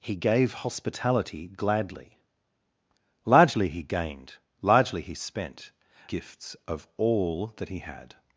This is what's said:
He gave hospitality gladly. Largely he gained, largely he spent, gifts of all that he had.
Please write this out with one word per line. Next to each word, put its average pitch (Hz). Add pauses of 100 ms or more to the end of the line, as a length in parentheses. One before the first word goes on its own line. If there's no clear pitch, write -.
He 107
gave 117
hospitality 117
gladly. 98 (1040)
Largely 113
he 80
gained, 76 (220)
largely 101
he 90
spent, - (340)
gifts - (120)
of 80
all 104
that -
he 92
had. 67 (180)